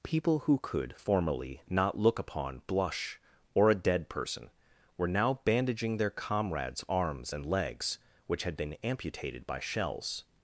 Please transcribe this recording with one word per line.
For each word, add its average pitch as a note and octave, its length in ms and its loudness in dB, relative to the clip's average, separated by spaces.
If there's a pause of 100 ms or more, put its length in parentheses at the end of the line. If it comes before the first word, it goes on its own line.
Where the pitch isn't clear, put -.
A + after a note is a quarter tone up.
People D#3 360 2
who C#3+ 220 4
could - 340 -4
formerly C#2+ 720 0
not F#2+ 300 0
look A2 200 4
upon C2+ 480 -6
blush F#2 520 -2 (360)
or G#2 140 8
a A2 60 8
dead F2+ 340 2
person, - 420 -8 (460)
were F2 120 0
now A2 360 2
bandaging A2+ 520 0
their G#2 140 0
comrades' E2 800 -2
arms D#2 440 0
and D2 160 -6
legs D#2+ 520 -2 (280)
which - 180 -2
had D#2+ 120 -2
been D2+ 260 -4
amputated D2+ 640 -6
by C2 120 -4
shells. - 680 -4 (180)